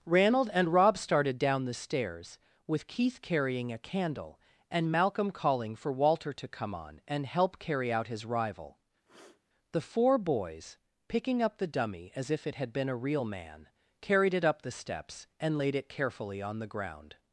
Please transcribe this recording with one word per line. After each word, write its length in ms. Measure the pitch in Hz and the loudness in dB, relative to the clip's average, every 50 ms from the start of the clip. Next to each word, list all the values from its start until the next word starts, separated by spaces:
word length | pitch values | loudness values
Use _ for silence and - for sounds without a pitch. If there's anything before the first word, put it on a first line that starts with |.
| _ | _
Ranald 440 | 165 170 180 196 214 247 262 262 214 | 6 6 8 8 8 6 4 2 2
and 220 | - 180 185 165 165 | 2 2 2 6 6
Rob 240 | 180 185 214 208 | 8 8 6 6
started 400 | 185 - - 175 147 143 139 127 | 2 0 2 4 4 4 2 0
down 280 | 123 143 139 135 135 131 | 2 2 2 2 2 0
the 100 | 123 117 | -4 -6
stairs, 640 | - - _ - 135 117 92 85 85 87 - - _ _ _ _ _ _ | -8 -6 _ -2 -2 -2 -2 -6 -10 -14 -16 -20 _ _ _ _ _ _
with 220 | - 156 151 - | -2 -2 -2 -2
Keith 320 | - - - 240 254 - - | -6 -2 0 0 0 0 -4
carrying 500 | - - 175 151 139 131 127 123 120 120 | -4 0 0 0 2 0 0 -2 -4 -4
a 60 | 117 | -6
candle, 600 | 113 - - - 190 185 160 139 117 85 78 76 _ _ _ _ _ _ _ | -10 -10 -6 -2 -2 -2 -2 -2 -6 -8 -12 -16 _ _ _ _ _ _ _
and 200 | - 175 165 160 | -2 0 0 2
Malcolm 380 | 160 165 180 196 196 - 208 101 | 2 2 2 2 2 -2 -4 -4
calling 460 | - - - 151 135 123 113 107 110 | -4 0 0 0 2 2 -2 -6 -8
for 160 | - - 147 | -6 -6 -6
Walter 420 | 131 131 143 151 165 160 - 156 135 | 0 2 4 4 4 2 -2 -10 -10
to 140 | - - | -8 -12
come 260 | 117 - - 120 104 95 | -14 -8 -8 -6 -6 -6
on 280 | 85 80 76 78 76 _ | -8 -10 -14 -18 -20 _
and 200 | - 147 147 139 | -6 -6 -6 -4
help 320 | 120 - 175 185 190 - - | -2 2 2 2 2 0 -8
carry 340 | - - 151 135 127 120 113 | -6 -4 -4 -2 -2 0 -2
out 140 | 113 113 | -2 -2
his 180 | 117 120 107 113 | -4 -8 -8 -6
rival. 540 | 110 120 117 113 110 92 85 78 71 - _ _ _ _ _ _ _ - - - - _ _ _ _ _ _ _ _ | -2 -2 -2 -2 -2 -6 -10 -14 -16 -18 _ _ _ _ _ _ _ -20 -20 -20 -20 _ _ _ _ _ _ _ _
The 80 | - 170 | -6 -6
four 380 | - - - 233 233 254 269 262 | -6 -2 0 4 4 4 4 4
boys, 580 | 190 165 143 110 92 82 80 80 - - - _ _ _ _ _ _ _ | 2 0 0 0 -2 -4 -8 -12 -14 -18 -20 _ _ _ _ _ _ _
picking 340 | - 233 - 262 254 240 | -4 -2 0 0 0 0
up 140 | 233 214 _ | 0 0 _
the 120 | - 196 165 | -4 -6 -4
dummy 440 | - 143 120 110 95 82 87 92 - | -2 -2 -2 -2 -4 -10 -14 -10 -8
as 140 | 135 131 127 | -8 -2 -2
if 160 | 156 147 - | -4 -2 -2
it 100 | 156 131 | -8 -4
had 180 | - 139 120 113 | -4 -8 -4 -2
been 160 | 135 135 135 | -2 -2 -2
a 60 | 131 | -2
real 280 | 117 120 139 151 147 120 | -4 -2 -2 -2 -2 -2
man, 460 | 110 101 92 82 80 78 78 76 _ _ _ _ _ _ _ | -4 -6 -8 -10 -14 -18 -20 -20 _ _ _ _ _ _ _
carried 320 | - - 202 190 196 190 180 | 0 2 4 4 4 4 2
it 100 | 180 170 | 4 2
up 200 | 156 147 - | 2 2 2
the 100 | - 127 | -6 -10
steps 560 | - - - - 92 80 - - - - - _ _ _ | -10 -10 -8 -8 -8 -8 -10 -14 -18 -18 -20 _ _ _
and 220 | 151 160 156 147 | -2 -2 0 0
laid 160 | 139 139 135 | 0 0 0
it 160 | 139 - _ | -2 -6 _
carefully 500 | - - 139 123 - - 113 101 98 98 | -4 -2 -2 -2 -2 -6 -8 -8 -6 -6
on 200 | 101 101 107 110 | -6 -6 -6 -6
the 80 | 110 104 | -8 -6
ground. 480 | - 107 98 90 78 76 76 76 - _ _ _ | -6 -6 -6 -6 -8 -14 -18 -20 -20 _ _ _